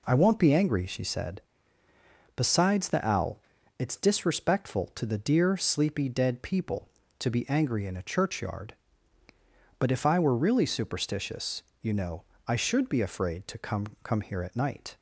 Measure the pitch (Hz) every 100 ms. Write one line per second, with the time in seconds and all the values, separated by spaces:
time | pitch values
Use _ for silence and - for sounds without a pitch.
0 | - 127 196 214 165 151 196 101 90 -
1 | 92 95 90 95 _ _ _ _ _ _
2 | _ _ _ - 123 - 185 202 175 -
3 | 110 101 85 - _ _ _ - 127 -
4 | 202 202 170 147 - 196 - 98 - -
5 | 113 104 - 156 180 190 - - 151 147
6 | 139 123 127 123 - 190 - - - _
7 | _ _ 120 120 - 147 147 113 98 92
8 | - - 185 - 95 85 - - _ _
9 | _ _ - _ _ _ _ _ 127 127
10 | 151 175 156 120 165 247 156 - 110 -
11 | - 101 - - - - _ _ 113 104
12 | 87 82 _ _ - 120 - 254 254 131
13 | 98 - 90 82 - - - 104 104 -
14 | - 110 - 95 90 117 139 - - -